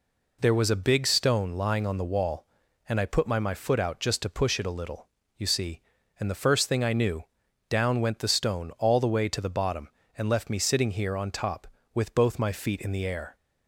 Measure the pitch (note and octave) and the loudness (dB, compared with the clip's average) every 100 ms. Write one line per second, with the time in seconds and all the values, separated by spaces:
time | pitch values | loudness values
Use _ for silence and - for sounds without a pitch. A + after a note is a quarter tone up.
0 | _ _ _ _ B2 A2+ A2 G2+ G#2+ C3+ | _ _ _ _ 2 4 2 2 4 2
1 | C3 - C3+ A2+ F#2 F2 G2+ G#2+ G#2 F#2+ | 2 2 2 2 0 -2 0 0 0 -2
2 | F2+ G2 F2+ D2+ _ _ _ _ - A2 | 0 0 0 -4 _ _ _ _ -4 -2
3 | G2 - D#3+ A2+ G2+ F2+ - B2+ F2 - | 2 0 2 0 0 -4 0 0 0 -2
4 | B2 - G2+ - C3 - F#2+ F2 E2+ D2 | -2 -2 -4 -2 0 0 -4 -6 -8 -10
5 | - _ _ _ G2+ - F2+ E2 _ _ | -16 _ _ _ -4 -2 -4 -10 _ _
6 | _ _ G2+ F#2+ C3 C#3 - B2+ A#2+ A2+ | _ _ -4 0 2 2 2 0 2 2
7 | A2+ D#2+ - _ _ _ _ A2 A#2+ B2 | 0 -2 -10 _ _ _ _ 0 2 2
8 | A2+ A2 A2 - A2+ F2+ E2 - A2+ B2 | 0 0 -2 0 0 -2 -6 0 4 4
9 | B2 A2 G#2+ - G2 F#2 F#2+ E2 D2+ _ | 4 2 0 -2 -4 -2 -2 -4 -10 _
10 | _ - G#2+ A2+ - G#2 - C3+ A#2+ F#2+ | _ -6 0 0 0 -2 0 2 0 0
11 | G2 F#2+ G2 - G#2+ D#2+ - _ _ A#2 | -2 -2 -4 -4 -4 -6 -12 _ _ -2
12 | A2 - A#2+ - G#2+ G2 - G2 G2+ F#2+ | 0 4 2 2 -2 -2 -4 -4 -4 -4
13 | F#2+ F2 D2+ _ _ _ | -2 -4 -8 _ _ _